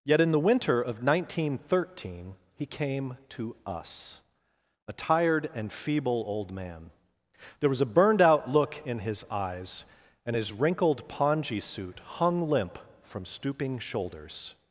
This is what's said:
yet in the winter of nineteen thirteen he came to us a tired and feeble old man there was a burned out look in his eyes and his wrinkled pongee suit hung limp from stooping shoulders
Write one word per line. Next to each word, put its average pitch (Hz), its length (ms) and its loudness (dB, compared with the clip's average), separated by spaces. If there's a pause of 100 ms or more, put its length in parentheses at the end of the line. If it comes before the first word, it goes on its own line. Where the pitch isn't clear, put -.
yet 151 180 6
in 165 100 6
the 156 80 6
winter 160 420 4
of 117 220 -4
nineteen 151 540 0
thirteen 95 760 -4 (220)
he 151 100 -6
came 135 520 -6 (120)
to 113 260 -8 (100)
us - 560 -10 (680)
a 107 60 -10
tired 160 600 2
and 107 180 -6
feeble 131 540 -2
old 101 260 -4
man 87 380 -10 (720)
there 147 100 2
was 131 120 0
a 135 60 2
burned 190 340 6
out 156 280 6
look 143 340 2
in 120 160 -4
his 104 300 -4
eyes 92 560 -6 (400)
and 117 100 -2
his 110 160 -2
wrinkled 151 560 0
pongee 143 540 0
suit - 420 -10
hung 175 460 0
limp 117 300 0 (240)
from 95 220 -10
stooping 135 540 -6
shoulders 85 760 -8 (140)